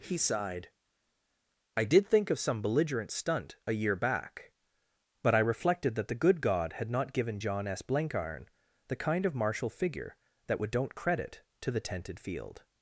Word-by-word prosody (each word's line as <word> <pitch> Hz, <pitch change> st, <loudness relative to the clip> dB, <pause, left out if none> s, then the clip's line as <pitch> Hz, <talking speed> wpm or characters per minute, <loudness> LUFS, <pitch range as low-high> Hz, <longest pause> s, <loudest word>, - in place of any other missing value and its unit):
He 180 Hz, -, -4 dB
sighed. 95 Hz, -, 0 dB, 1.1 s
"I 110 Hz, -, +4 dB
did 195 Hz, -, +7 dB
think 210 Hz, -1 st, +5 dB
of -, -, +1 dB
some 110 Hz, -, 0 dB
belligerent 115 Hz, -, +1 dB
stunt -, -, -2 dB
a -, -, -1 dB
year 110 Hz, -2 st, +1 dB
back. 90 Hz, -, -2 dB, 0.7 s
But 115 Hz, -, +6 dB
I -, -, +8 dB
reflected 125 Hz, +4 st, +2 dB
that 110 Hz, -2 st, -2 dB
the 120 Hz, -, -3 dB
good 170 Hz, +6 st, +5 dB
God 85 Hz, -, +1 dB
had 115 Hz, -, -5 dB
not 130 Hz, +2 st, -1 dB
given 115 Hz, -5 st, -1 dB
John 100 Hz, -1 st, -3 dB
S. 95 Hz, -, -4 dB
Blenkiron 125 Hz, -, -2 dB, 0.4 s
the -, -, -4 dB
kind 175 Hz, +5 st, 0 dB
of 180 Hz, -, 0 dB
martial 110 Hz, 0 st, 0 dB
figure 180 Hz, -, -4 dB, 0.3 s
that -, -, -1 dB
would 105 Hz, 0 st, -2 dB
don't 125 Hz, +3 st, -1 dB
credit 175 Hz, 0 st, -2 dB, 0.2 s
to -, -, -2 dB
the -, -, 0 dB
tented -, -, -7 dB
field. 460 Hz, -2 st, -9 dB
115 Hz, 180 wpm, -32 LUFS, 105-160 Hz, 1.1 s, I